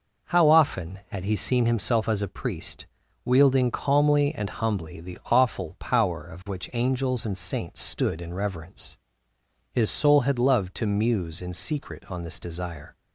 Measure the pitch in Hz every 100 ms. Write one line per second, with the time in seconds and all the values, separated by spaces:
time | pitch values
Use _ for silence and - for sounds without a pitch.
0 | _ _ _ 175 156 160 147 - 82 95
1 | _ 98 92 107 - 127 117 117 - 117
2 | 110 104 101 - 123 85 - - - _
3 | _ _ - 127 139 131 127 - - 143
4 | 147 147 143 - 101 - 113 101 82 85
5 | 90 90 - 120 127 - 82 - - 123
6 | 101 80 80 85 95 95 - 117 123 127
7 | 135 123 110 95 - 127 87 - - -
8 | 123 80 85 87 101 90 80 - - -
9 | _ _ _ _ _ _ _ - 110 -
10 | 147 147 127 123 127 120 95 - 107 101
11 | 113 110 82 80 90 87 - 147 - 80
12 | - 90 85 - 87 85 87 80 78 _
13 | _